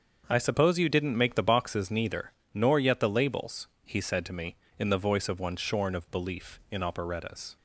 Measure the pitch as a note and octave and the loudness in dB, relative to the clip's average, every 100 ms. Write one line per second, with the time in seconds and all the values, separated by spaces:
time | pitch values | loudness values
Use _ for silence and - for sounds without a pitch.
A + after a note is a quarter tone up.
0 | _ _ - A#2+ - B2 E3 F3 E3 D3+ | _ _ -2 0 2 4 4 4 2 2
1 | D3 A2+ B2 - G2+ A#2+ - G#2+ F#2 A2 | 2 2 2 2 4 4 2 -4 -2 -2
2 | A2 E2+ - _ _ G#2 A#2 D3+ C3 B2 | -2 -4 -8 _ _ 0 4 4 2 2
3 | A2 G#2+ C#3 - - - - _ - G2+ | 2 2 0 -2 -8 -12 -14 _ -6 -4
4 | - F#2 F2 F2+ E2+ - _ - G#2+ F#2+ | -2 -2 -2 -6 -8 -10 _ -4 0 2
5 | G#2 G2+ - F#2 F2+ F2+ - G#2+ G2 F#2 | 2 0 0 -4 -4 -4 -4 -2 -2 -4
6 | - F#2 F2+ F2+ - - - G2+ F2 F2 | -4 -4 -4 -8 -12 -20 -10 -6 -4 -4
7 | F2 E2+ - - - - | -6 -6 -8 -14 -16 -16